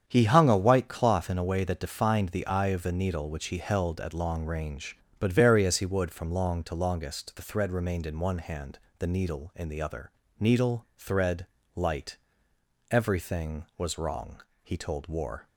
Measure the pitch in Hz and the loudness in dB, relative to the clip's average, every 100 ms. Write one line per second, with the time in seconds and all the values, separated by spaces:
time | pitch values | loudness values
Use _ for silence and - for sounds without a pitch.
0 | _ 127 107 156 151 101 104 131 - - | _ 4 8 8 8 6 6 4 2 2
1 | 120 95 - 90 90 95 92 90 - - | 4 4 0 -2 0 0 0 -4 -6 0
2 | 110 107 92 92 - 98 98 92 90 90 | 2 2 0 -2 -2 0 0 0 -2 -2
3 | 95 82 76 78 - 90 - 101 87 80 | -2 -2 -6 -6 -6 -6 -2 0 0 -4
4 | - 82 85 80 80 80 78 69 - - | -8 -4 -2 -2 -4 -4 -6 -8 -12 -16
5 | _ _ 101 95 120 110 92 - 92 95 | _ _ 0 6 6 6 4 0 -2 -2
6 | 85 - 82 90 90 85 80 82 90 87 | -2 -4 -4 0 0 -2 -4 -2 -2 -2
7 | 71 - - - - 107 98 90 90 87 | -6 -12 -14 -16 -6 -4 -2 -2 -2 -2
8 | 80 78 90 90 - 76 69 - _ _ | -4 -4 -2 -2 -6 -8 -10 -16 _ _
9 | 87 92 90 73 80 - 80 76 76 58 | -2 0 -2 -4 -10 -10 -8 -4 -6 -6
10 | - _ _ _ 107 120 123 120 _ _ | -14 _ _ _ 2 4 2 -2 _ _
11 | - 98 90 87 90 _ _ - 87 73 | -2 2 2 0 -8 _ _ -4 -2 -2
12 | - - _ _ _ _ _ _ _ 120 | -8 -18 _ _ _ _ _ _ _ 0
13 | 113 92 - 87 78 78 - - 87 - | 2 -2 -2 -6 -4 -8 -10 -6 -6 -4
14 | 80 64 53 65 - _ _ 85 - 73 | -4 -6 -10 -16 -20 _ _ -8 -4 -6
15 | 78 80 67 53 - | -4 -6 -6 -8 -14